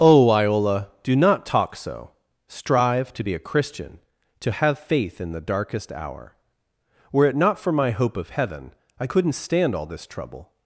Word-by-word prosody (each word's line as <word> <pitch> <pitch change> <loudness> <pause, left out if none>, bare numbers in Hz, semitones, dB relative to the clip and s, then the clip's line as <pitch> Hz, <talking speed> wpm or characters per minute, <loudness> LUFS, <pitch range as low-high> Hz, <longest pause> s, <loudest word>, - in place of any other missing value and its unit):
"Oh, 145 -7 +9
Iola, 105 -2 +2
do 130 - +1
not 190 +8 +4
talk - - 0
so. - - -11 0.4
Strive 125 0 0
to 115 - -6
be 100 -5 -3
a - - -7
Christian, 145 - -4 0.4
to - - -3
have 150 -2 +1
faith 150 - -2
in 85 -2 -8
the 80 - -8
darkest - - -5
hour. - - -12 0.7
Were 140 +1 +5
it 140 -2 +2
not 180 +7 +3
for 180 -5 -2
my 140 -5 +1
hope 120 +1 -1
of - - -7
heaven 70 -4 -5 0.2
I 125 - -5
couldn't 160 +3 +1
stand 170 +3 0
all 75 - -6
this 85 -1 -12
trouble." - - -14
130 Hz, 180 wpm, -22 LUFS, 105-150 Hz, 0.7 s, Oh